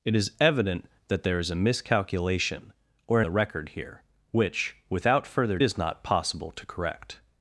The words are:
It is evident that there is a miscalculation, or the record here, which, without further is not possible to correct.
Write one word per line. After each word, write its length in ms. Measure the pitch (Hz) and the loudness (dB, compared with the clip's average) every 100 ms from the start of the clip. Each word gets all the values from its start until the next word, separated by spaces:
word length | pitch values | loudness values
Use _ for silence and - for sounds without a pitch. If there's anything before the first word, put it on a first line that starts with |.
It 120 | - | 2
is 160 | 110 101 - | 0 0 2
evident 500 | 156 139 101 87 - _ _ | 2 4 0 -2 -8 _ _
that 160 | 98 | -2
there 160 | 95 90 | 0 0
is 120 | 85 | -2
a 40 | |
miscalculation, 1160 | 87 107 123 - 110 95 92 90 92 - 76 - _ _ _ - | 2 2 0 2 0 2 -2 0 0 -2 -6 -14 _ _ _ 0
or 140 | 113 | 2
the 80 | 85 | 2
record 400 | 98 104 85 78 | 0 0 -4 -10
here, 320 | - - - _ _ _ | -12 -12 -16 _ _ _
which, 460 | 113 95 - - - _ | 0 0 0 -8 -10 _
without 380 | 92 117 139 - | 0 2 2 0
further 320 | - 117 92 | -2 0 2
is 160 | 120 - | 0 0
not 240 | 80 - | -4 -6
possible 480 | - 92 - 82 80 | 0 0 0 -8 -10
to 140 | - - | -12 -14
correct. 540 | - 85 - - - _ _ | -6 -6 -6 -16 -20 _ _